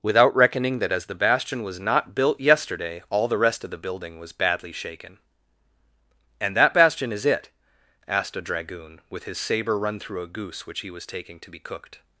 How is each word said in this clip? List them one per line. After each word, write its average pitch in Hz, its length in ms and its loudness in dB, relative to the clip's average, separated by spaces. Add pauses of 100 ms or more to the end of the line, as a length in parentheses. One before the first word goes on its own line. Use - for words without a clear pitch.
Without 110 320 6
reckoning 127 440 4
that 95 120 0
as 92 140 -2
the 95 100 -10
bastion 117 480 0
was 95 160 -6
not 110 340 0
built 135 260 2
yesterday 90 680 2
all 107 180 2
the 117 100 0
rest 113 260 2
of 87 80 -8
the 90 60 -8
building 87 420 -8
was 85 140 -14
badly 90 380 0
shaken." 90 480 -12 (1200)
"And 101 180 -2
that 131 160 6
bastion 160 380 4
is 104 140 -6
it?" 139 240 2 (580)
asked 98 280 -2
a 95 60 -4
dragoon, 85 680 -8
with 92 140 -8
his 95 160 -8
saber 110 400 0
run 104 200 -2
through 95 220 -6
a 87 60 -8
goose 92 400 -10
which 85 140 -8
he 95 100 -10
was 87 140 -12
taking 87 340 -12
to - 120 -18
be 85 80 -16
cooked. - 420 -12 (180)